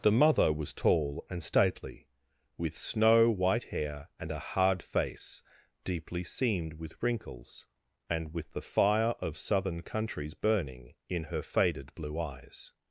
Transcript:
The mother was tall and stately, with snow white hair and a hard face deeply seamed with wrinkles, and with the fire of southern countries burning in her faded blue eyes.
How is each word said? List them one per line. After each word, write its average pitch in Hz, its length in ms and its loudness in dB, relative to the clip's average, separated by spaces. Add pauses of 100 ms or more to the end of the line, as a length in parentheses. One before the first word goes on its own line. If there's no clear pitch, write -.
The 107 80 6
mother 113 400 4
was 76 220 -2
tall 80 560 2
and 90 140 -4
stately, 90 640 0 (500)
with 80 180 -2
snow 113 540 4
white 95 360 2
hair 73 440 -4 (100)
and 80 120 -6
a 76 80 -4
hard 95 420 2
face - 640 -4 (400)
deeply 87 400 -4
seamed 87 560 -2
with 80 240 -8
wrinkles, 92 640 -6 (420)
and 82 240 -2
with 82 180 -4
the - 100 -4
fire 107 580 2
of 82 180 -4
southern 92 460 -2
countries 80 500 -4
burning 69 600 -2 (120)
in 82 180 -2
her 78 180 -4
faded 82 500 0
blue 76 260 -6
eyes. - 540 -8 (160)